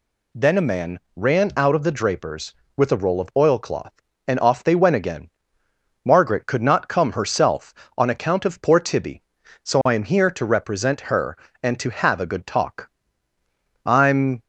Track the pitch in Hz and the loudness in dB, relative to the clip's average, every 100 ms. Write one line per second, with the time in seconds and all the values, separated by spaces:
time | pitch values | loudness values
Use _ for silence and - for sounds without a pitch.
0 | _ _ _ 120 139 190 147 90 85 87 | _ _ _ 0 2 2 0 -2 -4 -10
1 | _ - 117 170 202 - 143 151 151 139 | _ -4 0 2 0 0 0 2 -2 -2
2 | 110 87 80 80 - _ _ - 135 107 | -2 -2 -8 -12 -14 _ _ -2 0 2
3 | 95 90 90 135 151 123 - 73 - _ | 0 -2 -2 2 2 2 -4 -10 -10 _
4 | _ _ - 127 117 127 - 175 180 131 | _ _ -4 0 0 2 0 4 4 2
5 | 87 78 80 _ _ _ _ _ _ _ | -4 -8 -14 _ _ _ _ _ _ _
6 | 123 165 143 101 - 127 123 156 - - | 4 4 4 -2 -2 -2 0 0 0 -2
7 | 156 117 101 - 143 73 - _ - - | -2 -2 -4 2 2 0 -8 _ -16 -2
8 | 123 117 160 185 190 - - 165 170 127 | -2 -2 -2 -2 -2 -4 4 4 4 -4
9 | 82 69 _ _ _ - - 139 131 117 | -4 -14 _ _ _ -18 -2 0 2 0
10 | 101 196 185 - 110 110 - 98 123 143 | 0 2 0 0 0 0 -2 -4 -4 -4
11 | - 104 65 - _ _ 123 120 127 - | -2 -2 -2 -10 _ _ -6 -4 -6 -2
12 | 160 92 87 95 - 120 73 - - _ | -2 -2 -4 -6 -4 -4 -4 -8 -20 _
13 | _ _ _ _ _ _ _ _ - 123 | _ _ _ _ _ _ _ _ 0 4
14 | 139 135 135 123 | 4 2 0 -4